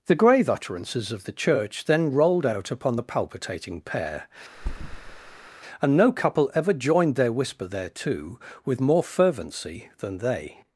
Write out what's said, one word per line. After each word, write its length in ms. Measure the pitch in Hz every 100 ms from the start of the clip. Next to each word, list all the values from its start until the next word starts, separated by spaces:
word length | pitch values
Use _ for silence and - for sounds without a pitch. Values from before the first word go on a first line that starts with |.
| -
The 80 |
grave 340 | 160 220 262 143
utterances 640 | 101 - 87 90 123 101
of 140 | 107
the 60 | -
church 540 | - - 131 104 -
then 300 | - 160 160
rolled 320 | 135 160 180 135
out 260 | 104 -
upon 240 | 123 135
the 80 | 120
palpitating 800 | - 127 95 92 - 87 - 87
pair, 480 | - 120 78 76 - - - - - - - - - - - - - - - -
and 140 | 143
no 160 | 147 247
couple 400 | 247 156 - 143
ever 180 | 160 165
joined 440 | 156 131 170 170 127
their 140 | 123
whisper 360 | 117 131 - 92
thereto 720 | 95 92 - 151 95 76 - - -
with 160 | - 127
more 240 | 135 165
fervency 840 | - - 185 135 78 - - 87 - _
than 200 | 104 92
they. 440 | 123 101 76 - _